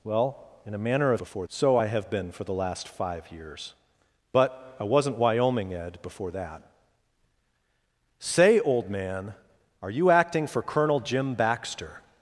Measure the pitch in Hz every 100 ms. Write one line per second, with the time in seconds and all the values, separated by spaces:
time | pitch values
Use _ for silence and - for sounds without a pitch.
0 | 107 110 131 - - - 104 104 113 139
1 | 143 113 92 104 90 - 143 123 110 113
2 | 101 104 87 - 98 95 92 90 - -
3 | 95 85 - 82 80 71 - _ _ _
4 | _ _ _ 131 135 - - - 104 139
5 | 139 113 117 117 127 123 95 90 87 87
6 | 90 - 95 92 85 80 - _ _ _
7 | _ _ _ _ _ _ _ _ _ _
8 | _ _ - - 185 226 147 123 95 98
9 | 95 95 101 104 _ _ _ _ 92 120
10 | 180 170 170 160 151 120 - 156 151 147
11 | 101 131 135 117 110 117 - - 78 -
12 | _ _